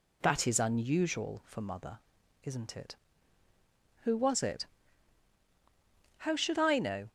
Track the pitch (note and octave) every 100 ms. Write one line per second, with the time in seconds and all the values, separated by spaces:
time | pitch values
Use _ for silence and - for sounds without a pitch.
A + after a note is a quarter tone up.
0 | _ _ C3+ C#3+ B2+ A2+ A2+ A#2 A#2 E3
1 | E3+ A#2 G#2+ G#2+ - - G2+ F2+ - G#2+
2 | _ _ _ _ D3 C3 A2+ - - -
3 | _ _ _ _ _ _ _ _ _ _
4 | A#3+ A3+ C4 B3+ G#2 - - _ _ _
5 | _ _ _ _ _ _ _ _ _ _
6 | _ _ D#4 D#4 - D#4+ B3+ C#4+ B2+ G2
7 | G#2+